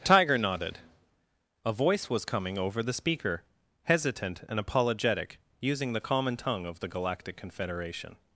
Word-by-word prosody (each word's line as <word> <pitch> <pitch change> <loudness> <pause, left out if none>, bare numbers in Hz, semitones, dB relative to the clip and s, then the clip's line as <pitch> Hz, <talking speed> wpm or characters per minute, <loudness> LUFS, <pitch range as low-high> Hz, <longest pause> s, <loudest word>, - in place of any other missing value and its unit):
Tiger 185 -7 +9
nodded. 100 -7 -1 0.8
A 115 - +1
voice 175 - +2
was 115 -7 0
coming 95 -1 -2
over 95 +4 -1
the 125 +2 -2
speaker, 155 - -1 0.4
hesitant 130 - +2
and 110 - -1
apologetic, 115 +1 +1 0.2
using 135 -1 0
the 110 - -1
common 130 -1 +1
tongue 115 -8 -2
of 85 0 -9
the 95 - -5
Galactic 90 0 -4
Confederation. 85 -2 -7
115 Hz, 145 wpm, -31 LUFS, 95-135 Hz, 0.8 s, Tiger